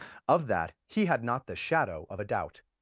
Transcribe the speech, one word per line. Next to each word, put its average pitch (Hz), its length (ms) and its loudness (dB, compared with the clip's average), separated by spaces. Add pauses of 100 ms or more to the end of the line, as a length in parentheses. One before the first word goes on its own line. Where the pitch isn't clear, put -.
(260)
Of 156 200 4
that 87 260 0 (140)
he 214 180 2
had 143 180 2
not 120 220 -2
the 92 100 -8
shadow 95 520 0
of 98 140 -8
a 104 40 -4
doubt. 101 380 -4 (200)